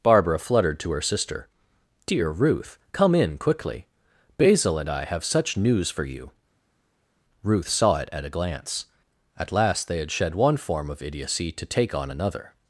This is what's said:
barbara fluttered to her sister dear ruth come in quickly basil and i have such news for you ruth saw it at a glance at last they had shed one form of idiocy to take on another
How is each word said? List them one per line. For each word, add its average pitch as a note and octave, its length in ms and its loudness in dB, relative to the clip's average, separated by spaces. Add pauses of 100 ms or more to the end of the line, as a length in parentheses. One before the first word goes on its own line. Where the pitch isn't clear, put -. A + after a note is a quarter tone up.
barbara E2+ 360 6
fluttered F2+ 420 2
to E2+ 100 -4
her D2+ 100 -2
sister - 460 -6 (600)
dear F2+ 240 0
ruth A2+ 480 0 (120)
come F#3+ 220 4
in F#2+ 240 2
quickly - 480 -4 (520)
basil E3+ 420 4
and D2+ 100 -4
i C#2+ 160 -4
have E2+ 220 -4
such - 320 -2
news G2+ 320 2
for D2 160 -4
you C2 260 -12 (1120)
ruth G2+ 260 0
saw G2+ 280 4
it C#2 160 -6
at D2 120 -6
a D2 60 -8
glance E2+ 560 -6 (500)
at - 160 -6
last G2 360 2
they E2+ 100 -2
had D2+ 120 -6
shed E2+ 260 -2
one C#3+ 200 4
form D2+ 320 -4
of C#2+ 140 -8
idiocy D2 480 -6
to - 160 -10
take - 280 0
on C#2 160 -4
another E2 440 -6 (180)